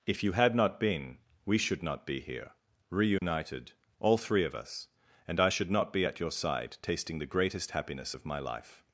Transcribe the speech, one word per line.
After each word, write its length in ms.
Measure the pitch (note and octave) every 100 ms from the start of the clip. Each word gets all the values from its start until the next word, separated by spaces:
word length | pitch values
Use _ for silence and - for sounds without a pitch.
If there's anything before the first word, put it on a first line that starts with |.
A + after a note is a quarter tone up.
| -
If 160 | G2
you 80 | G2+
had 240 | F#2 B2
not 240 | A#2 G#2 -
been 400 | A2 E2 C2 B1+ _ _
we 140 | - A2
should 240 | - F2+
not 240 | D#2+ C#2 -
be 140 | C#2
here, 300 | - B1+ - _ _ _ _
reunited, 840 | F#2 G#2+ G2 F2+ D#2+ D#2 C2+ B1 _ _ _
all 180 | G#2+ A2+
three 260 | - G#2
of 120 | D#2
us, 320 | B1 - - - _ _ _ -
and 120 | E2+
I 100 | F#2
should 240 | - F2+
not 220 | G#2 -
be 120 | G2
at 160 | F2 -
your 120 | E2
side 460 | - E2 C2 A#1+ -
tasting 380 | - E2+ - D#2
the 60 |
greatest 460 | D2 F#2 F#2 F#2 -
happiness 420 | E2+ D2+ C2+ C2
of 120 | -
my 140 | D2+ D2
life. 420 | C2+ A#1 - - _